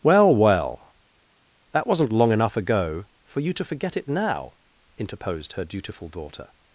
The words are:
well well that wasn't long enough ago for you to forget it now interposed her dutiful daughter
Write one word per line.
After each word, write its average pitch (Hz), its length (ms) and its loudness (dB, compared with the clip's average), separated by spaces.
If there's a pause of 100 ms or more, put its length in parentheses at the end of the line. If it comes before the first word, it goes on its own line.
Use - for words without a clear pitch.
well 190 300 6
well 92 600 2 (800)
that 156 120 0
wasn't 160 260 0
long 117 200 4
enough 113 240 0
ago 92 500 -2 (200)
for - 160 -6
you 170 120 -4
to - 100 -6
forget 165 340 -8
it - 100 -8
now 139 460 -4 (440)
interposed 90 560 -8
her 92 100 -6
dutiful 92 440 -12
daughter 76 400 -14 (280)